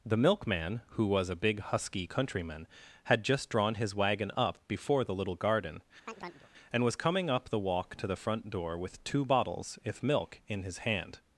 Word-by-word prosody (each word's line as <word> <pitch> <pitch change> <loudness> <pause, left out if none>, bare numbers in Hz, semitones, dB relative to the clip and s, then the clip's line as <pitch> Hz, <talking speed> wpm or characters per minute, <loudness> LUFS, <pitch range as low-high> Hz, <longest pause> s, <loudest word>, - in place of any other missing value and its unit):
The 110 -2 +1
milkman, 115 - +3
who 115 - +1
was 95 -2 +2
a 90 - -2
big 105 +4 +2
husky 95 -2 -3
countryman, 85 - -3 0.4
had 115 -3 +4
just 135 +1 +2
drawn 110 0 +3
his 110 -2 -2
wagon 100 0 +2
up - - +2
before 140 -3 +2
the 100 -5 -4
little 95 -1 -3
garden, 100 -4 0 0.9
and 120 0 +3
was 120 -2 +3
coming 170 +5 +1
up 125 -1 +1
the 110 - 0
walk 95 -2 -2
to - - -5
the - - -1
front 110 -1 -3
door 85 -5 -4
with 90 +2 -8
two 140 -1 0
bottles 125 -4 +1
if - - -6
milk - - 0
in 100 -3 -5
his 95 -2 -8
hand. 100 -7 -2
105 Hz, 190 wpm, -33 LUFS, 95-120 Hz, 0.9 s, had